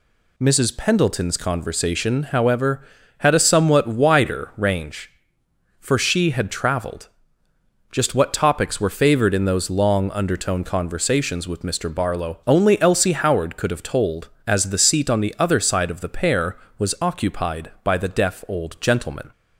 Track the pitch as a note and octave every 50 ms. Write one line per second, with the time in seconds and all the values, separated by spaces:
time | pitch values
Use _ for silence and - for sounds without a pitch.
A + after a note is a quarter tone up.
0 | _ _ _ _ _ _ _ _ B2+ C3+ C3+ - B2 A2+ - - - - A3+ G#3
1 | C#3+ G2 - - F2+ F2 E2+ - - F#2 F2 F2 D#2+ E2+ E2 - - E2+ E2+ -
2 | - A2 B2 C3+ D3 C#3 - B2 A#2 A#2+ B2 A#2+ C3 C#3 C#3 C#3 - - - _
3 | _ _ _ _ - D3 D3+ D#3+ - - - D#3+ D#3+ D#3 D3 D3 - A#2 A2 A2+
4 | C3+ D#3 D#3+ D3 A#2+ - C#2+ C2+ - - - - G2+ G2+ F#2+ F2 D#2 D2 - -
5 | - - _ _ _ _ _ _ _ _ _ _ _ _ _ _ - - C#3 A#2
6 | - - - F3+ F3 E3 B2+ C3 G#2 F#2+ - - - B2 C#3 B2+ - - - -
7 | - _ _ _ _ _ _ _ _ _ _ _ _ _ _ _ _ _ - C3
8 | B2 - - B2 C#3 - - - - D3+ - - G#2 - - - G#2 F#2+ - -
9 | C#3 D3 D3 C3 A2+ G2 F#2+ F#2+ G2 F#2+ F#2 F#2 F2+ - F#2 F#2+ G2+ G#2 G2+ G2
10 | F#2+ G2 - G#2 G2 F#2 F#2 - - - F#2 F2+ F2+ - - F#2 F2 E2 E2+ E2
11 | - - B2+ C#3+ C#3 - F2+ F2 F2 F2+ F2 - - E2+ D#2+ - - E2+ D#2+ F2+
12 | F2+ F2+ F2 F2 E2+ E2 E2 - _ B2 C#3 F3 G3+ G#3 G#3 - - F3+ F3+ -
13 | - F#3+ E3 D3 - D#3 C#3+ G2+ E2 E2+ - - - F#2 F2+ E2 - - - C3
14 | A2+ E2+ D#2+ E2 - - - _ _ - G#2 G2 F#2 G2 G2+ G2 - - - D3+
15 | C#3 - A#2+ A2 G#2 G#2 - - D#3+ F3 E3 A2+ - - G#2 F#2 F2+ E2+ E2+ E2+
16 | - E2+ - - - F3 C3 F#2 E2 F2+ - - - _ _ - G#2 - - -
17 | E3+ F3+ - - - F#2+ - - - E2+ D#2+ E2 D#2+ - - - _ G2+ F#2 F2+
18 | F#2+ F#2 F#2 - G2+ F2+ - - - - G2+ F2 E2 D#2+ - _ - A#2+ A#2+ A#2+
19 | - - C#2+ - - - _ _ _ _ _